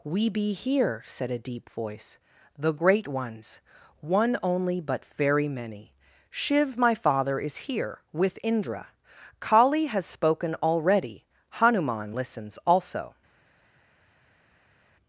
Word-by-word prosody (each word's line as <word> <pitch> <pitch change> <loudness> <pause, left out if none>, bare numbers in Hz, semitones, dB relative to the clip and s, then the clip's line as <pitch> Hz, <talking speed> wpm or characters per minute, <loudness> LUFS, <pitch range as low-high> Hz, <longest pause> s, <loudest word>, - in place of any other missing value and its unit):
"We 195 +10 0
be 210 0 -1
here," 250 - 0
said 125 -1 -3
a 120 - -3
deep 120 0 -10
voice, 110 -1 -7 0.4
"the 160 +2 0
Great 190 +7 +3
Ones. 120 -5 -6 0.4
One 200 +10 +2
only 180 0 0
but 135 -6 -4
very 145 0 +1
many. 115 - -10 0.4
Shiv, 285 -3 +1
my 240 -1 +5
father, 135 -8 +1
is 150 - -2
here, 255 - -4
with 185 +4 -1
Indra. 225 -2 -2 0.5
Kali 265 +8 +5
has 205 - -1
spoken 160 +1 0
already. 165 +5 +1 0.3
Hanuman 125 - +2
listens 115 -5 -4
also." 180 +1 +2
165 Hz, 115 wpm, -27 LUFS, 130-210 Hz, 0.5 s, my